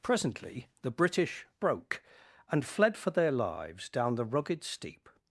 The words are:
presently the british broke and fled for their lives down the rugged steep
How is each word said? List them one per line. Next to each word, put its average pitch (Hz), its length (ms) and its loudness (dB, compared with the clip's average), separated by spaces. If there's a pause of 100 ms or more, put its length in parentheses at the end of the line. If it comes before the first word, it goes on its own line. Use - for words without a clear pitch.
presently 131 640 -2 (140)
the 127 100 -2
british 175 560 0 (120)
broke - 440 -2 (460)
and 151 160 2
fled 208 320 4
for - 140 -2
their 160 200 4
lives 85 560 -4
down 120 280 0
the 117 100 0
rugged 147 380 -2
steep - 440 -12 (220)